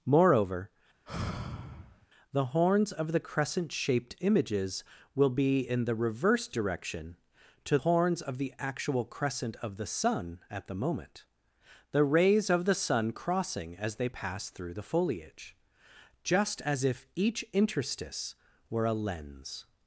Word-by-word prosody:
Moreover, 110 - +5 1.6
the 140 -1 +2
horns 185 +8 +4
of 160 -1 -4
the 165 - +3
crescent 150 +3 -2
shaped 120 -3 0
images 105 - +1 0.3
will 140 0 +5
be 135 +1 +3
in 125 -1 -1
the 120 -1 0
reverse 165 - +2
direction 85 -6 -4 0.5
to 145 - +4
horns 170 +3 +3
of 135 -4 -6
the 135 -1 -4
actual 135 -2 -2
crescent 130 -6 -4
of 105 -5 -8
the - - -5
Sun 85 +1 -1
at - - -9
the - - -7
moment, - - -4 0.7
the 145 +1 +5
rays 190 +8 +5
of 175 0 +3
the 195 -1 +4
Sun 115 - +1
crossing 175 - -3
as 105 +3 -5
they 125 0 -1
pass 105 -5 -6
through 90 -2 -10
the 105 - -8
foliage, 165 - -3 0.7
just 205 +3 +2
as 145 -3 -1
if 130 -1 0
each 225 +6 0
interstice 195 - -1 0.3
were 115 0 0
a 115 - +2
lens. 80 -11 -6
135 Hz, 140 wpm, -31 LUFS, 110-175 Hz, 1.6 s, Moreover